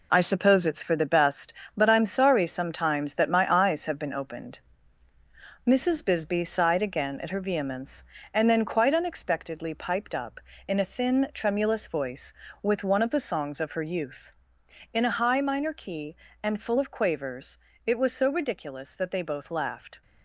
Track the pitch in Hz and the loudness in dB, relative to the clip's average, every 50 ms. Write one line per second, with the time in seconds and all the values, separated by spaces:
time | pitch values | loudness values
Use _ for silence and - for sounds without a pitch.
0 | _ _ 151 180 180 - 196 175 - 202 196 190 - 160 147 - - - 165 147 | _ _ 4 4 6 4 2 4 6 6 6 6 4 2 0 0 -2 -2 0 0
1 | 156 143 165 160 147 143 - - - - - - - - _ 202 214 214 220 226 | 0 2 4 4 4 4 2 0 -2 -2 -6 -20 -20 -14 _ 2 4 4 6 4
2 | 226 214 - - 262 277 269 220 175 160 - - 175 170 160 - 170 156 151 147 | 4 2 4 4 6 6 6 4 2 2 0 -2 -2 -4 -4 -2 0 0 0 0
3 | 147 143 - - 160 - 175 180 190 - 165 180 196 196 160 147 - 160 147 147 | -2 -4 0 0 2 2 4 2 2 4 4 2 4 2 0 -2 -2 -4 -4 -4
4 | 151 139 - 139 139 - 120 123 - 120 - - _ _ - _ _ _ _ _ | -6 -6 -6 -8 -8 -8 -10 -12 -12 -14 -16 -18 _ _ -20 _ _ _ _ _
5 | _ _ _ _ _ _ _ - - - - _ _ 240 254 262 - 349 330 302 | _ _ _ _ _ _ _ -20 -20 -20 -20 _ _ 2 4 4 4 0 0 0
6 | - - 180 165 156 - 175 175 175 - - - 175 165 170 185 214 196 - 165 | 0 0 0 0 0 -2 -2 -2 -2 -2 0 2 2 2 2 2 0 -2 -2 -4
7 | 139 139 139 - - 160 185 196 185 190 180 156 139 135 131 131 139 - - - | -4 -4 -4 -6 -8 -6 -6 -6 -4 -2 -4 -2 -2 -4 -6 -6 -6 -6 -6 -6
8 | - - - - - - - 214 226 226 226 226 220 214 - 220 226 269 294 330 | -6 -10 -20 -20 -20 -4 0 2 4 4 4 2 2 0 2 2 4 4 2 2
9 | 349 349 - - - - 170 160 - - 165 - 165 165 156 - - - 180 202 | 0 -2 -6 -6 -2 -2 -2 -2 -2 -10 -8 -6 -6 -8 -8 -6 -4 -4 -4 -4
10 | 208 - - 139 123 110 _ - _ - - - - - 196 196 190 - - - | -4 -4 -6 -6 -6 -6 _ -18 _ -20 -20 -18 -6 -2 0 0 0 -2 -2 -2
11 | 247 247 254 269 269 - - - - 208 202 208 214 214 220 214 - - - 151 | 0 2 2 2 0 0 -4 -2 -2 0 0 2 0 0 0 0 -2 -4 -2 -2
12 | 139 127 127 - - - - - - - - - - 202 208 196 - 190 196 202 | -2 -2 -4 -6 -8 -8 -10 -14 -20 -20 -18 -4 -2 -2 0 0 2 2 2 2
13 | 226 233 - 294 - - 190 156 143 147 147 - 160 147 - 165 156 156 180 175 | 2 2 0 0 0 0 0 0 -2 -4 -4 -4 -6 -4 -4 -6 -4 -2 -4 -4
14 | 147 127 143 - - - _ _ _ _ _ _ _ _ - - - _ - 226 | -4 -6 -8 -18 -20 -20 _ _ _ _ _ _ _ _ -20 -20 -20 _ -2 0
15 | 233 240 220 - 233 240 254 277 285 277 277 277 294 311 302 - - 202 175 156 | 0 0 0 0 2 2 2 2 0 0 -2 -2 -2 -4 -6 -8 -10 -10 -8 -8
16 | 147 151 165 _ - - - _ - 214 214 202 - - 233 262 277 - - - | -8 -10 -14 _ -20 -20 -16 _ -4 -4 -4 -4 -2 0 0 0 0 -2 -2 0
17 | 226 180 156 123 139 131 123 127 131 - - _ _ _ _ _ _ 226 240 226 | 0 0 0 -2 -4 -8 -8 -6 -8 -8 -8 _ _ _ _ _ _ -2 0 2
18 | 262 247 - - 269 277 277 349 302 277 202 - - 147 135 131 135 - - - | 0 0 2 2 0 0 0 0 -2 -2 -6 -6 -8 -12 -10 -10 -10 -12 -4 -4
19 | 190 180 - 185 175 160 147 143 139 - 165 160 143 123 117 120 - - - - | -4 -2 -2 -4 -2 -4 -4 -6 -6 -4 -4 -2 -2 -2 -4 -8 -14 -20 -20 -20
20 | _ _ _ - | _ _ _ -20